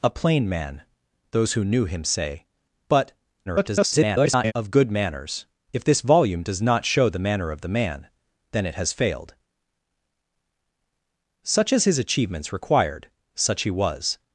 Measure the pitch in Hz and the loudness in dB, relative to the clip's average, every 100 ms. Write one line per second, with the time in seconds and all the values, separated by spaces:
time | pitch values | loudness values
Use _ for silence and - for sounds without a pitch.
0 | 123 - 165 156 104 85 73 69 _ _ | -2 0 0 0 0 -4 -6 -12 _ _
1 | _ _ _ 113 110 113 98 123 95 85 | _ _ _ -2 0 0 0 0 0 -4
2 | 78 - 76 71 _ _ _ _ _ 143 | -4 -4 -4 -8 _ _ _ _ _ 2
3 | - _ _ _ 98 165 190 110 196 - | 2 _ _ _ -2 -2 0 0 2 2
4 | 107 107 - 123 113 117 101 135 127 104 | 2 2 2 2 0 -2 2 2 2 0
5 | 98 71 69 - - _ _ 120 - 143 | -2 -4 -8 -10 -12 _ _ -2 0 0
6 | 120 160 123 85 85 92 117 117 - 143 | 4 4 4 0 -4 -2 0 0 0 2
7 | 120 90 98 104 82 76 82 113 104 71 | 2 0 -2 -2 -4 -6 -4 -2 -2 -6
8 | - _ _ _ _ 110 92 87 87 - | -14 _ _ _ _ -4 -4 -4 -6 -2
9 | 117 67 - _ _ _ _ _ _ _ | -2 -2 -10 _ _ _ _ _ _ _
10 | _ _ _ _ _ _ _ _ _ _ | _ _ _ _ _ _ _ _ _ _
11 | _ _ _ _ - - 214 254 202 147 | _ _ _ _ -2 0 2 2 2 0
12 | 104 - 104 82 - 92 - 139 82 71 | 0 0 0 -4 -8 -10 2 2 2 -2
13 | - _ _ - - 101 107 92 98 69 | -18 _ _ -4 -2 0 -2 0 -2 -2
14 | - - _ | -6 -8 _